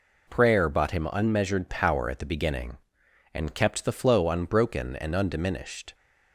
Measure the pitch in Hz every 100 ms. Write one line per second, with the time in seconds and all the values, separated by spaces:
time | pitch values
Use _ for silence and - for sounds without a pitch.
0 | _ _ _ - 120 107 80 80 76 87
1 | 78 101 110 104 98 98 90 - 90 71
2 | 60 67 69 76 80 67 60 60 _ _
3 | _ _ _ - 78 - 107 - - -
4 | 127 113 82 85 87 107 117 71 64 65
5 | 78 87 98 78 92 73 - - - _
6 | _ _ _